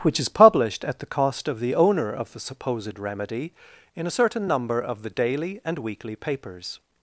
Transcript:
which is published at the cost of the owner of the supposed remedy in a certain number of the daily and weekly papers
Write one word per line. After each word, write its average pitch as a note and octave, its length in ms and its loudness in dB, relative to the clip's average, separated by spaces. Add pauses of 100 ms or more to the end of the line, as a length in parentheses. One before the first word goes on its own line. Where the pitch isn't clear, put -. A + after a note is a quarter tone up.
which D3+ 180 2
is C3+ 100 -2
published D3 540 6
at - 160 -6
the - 60 -8
cost - 420 -2
of B2 120 -4
the A#2+ 160 -2
owner E3 360 4
of A2+ 220 -8
the A2 60 -14
supposed A2 580 -6
remedy G#2 540 -6 (440)
in E3+ 120 -6
a E3+ 40 -4
certain G#3+ 380 0
number B2 340 0
of G#2+ 220 -6
the G#2+ 80 -6
daily D3 540 -2
and D#3+ 140 -4
weekly A2 360 -8
papers G2 640 -8 (240)